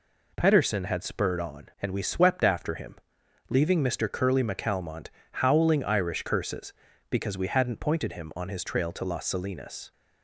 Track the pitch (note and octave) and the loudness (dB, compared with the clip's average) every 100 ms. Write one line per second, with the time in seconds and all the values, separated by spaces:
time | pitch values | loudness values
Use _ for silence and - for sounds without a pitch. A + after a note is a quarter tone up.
0 | _ _ _ - F3+ G3+ - G2+ F2+ F2+ | _ _ _ 2 6 6 6 -2 -2 -2
1 | - - G2 F2 E2+ C#2+ - _ G2+ F#2+ | -4 0 0 0 -4 -6 -18 _ -4 -2
2 | F#2+ - F3+ F3+ G#2+ F2 - D#2+ A#1 - | -2 4 4 6 2 2 -2 -6 -8 -14
3 | _ _ _ _ _ B2+ D3+ F3+ C3 - | _ _ _ _ _ 2 4 4 2 0
4 | A2 - C3 C3 A#2+ F#2+ A2+ F#2+ E2+ D#2+ | -4 0 2 2 0 -2 -2 -2 -4 -8
5 | - - _ - B2+ D#3 D#3+ D#3 - G#2 | -12 -18 _ 0 2 4 4 2 2 0
6 | F2 E2 - G2+ - - - _ _ _ | 0 -2 -2 -2 -2 -8 -10 _ _ _
7 | _ A#2 A2 F#2+ F#2+ C3 B2 G#2+ - D#3+ | _ -2 -2 -4 -2 0 -2 -2 -2 0
8 | - F2+ D#2+ E2+ F2+ F#2+ - - E2+ - | -2 -6 -8 -8 -6 -6 -4 -2 -2 -4
9 | F#2 E2 - F#2 G2 E2+ - - - _ | -4 -4 -4 -4 -4 -8 -10 -14 -16 _
10 | _ _ | _ _